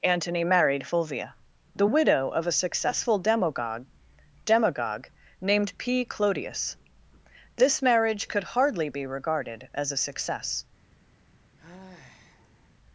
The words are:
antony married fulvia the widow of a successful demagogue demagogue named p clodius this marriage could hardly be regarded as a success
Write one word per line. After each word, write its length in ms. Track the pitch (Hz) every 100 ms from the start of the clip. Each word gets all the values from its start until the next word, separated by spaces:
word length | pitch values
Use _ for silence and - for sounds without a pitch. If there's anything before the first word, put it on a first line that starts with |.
antony 400 | 180 180 175 170
married 440 | 170 185 151 139 135
fulvia 480 | 170 156 127 - - - _ _
the 100 | -
widow 460 | 202 285 254 147 135
of 160 | 165 165
a 100 | -
successful 640 | 180 - 151 - - 208
demagogue 680 | 185 226 175 135 117 113 131 - _ - - - -
demagogue 640 | 226 214 135 117 107 - _ - _
named 320 | 190 208 202 -
p 280 | - 254 240
clodius 680 | - 208 165 90 - - - _ - _ - - - - -
this 260 | 269 -
marriage 460 | 262 233 226 208 -
could 160 | 208
hardly 460 | 180 247 285 202 151
be 180 | 143 135
regarded 640 | 135 165 156 123 113 127
as 180 | - 143
a 100 | 143
success 640 | - - - 123 - - - _ _ _ _ _ _ _ _ _ 165 180 190 175 131 - - _ _ _ _ _ -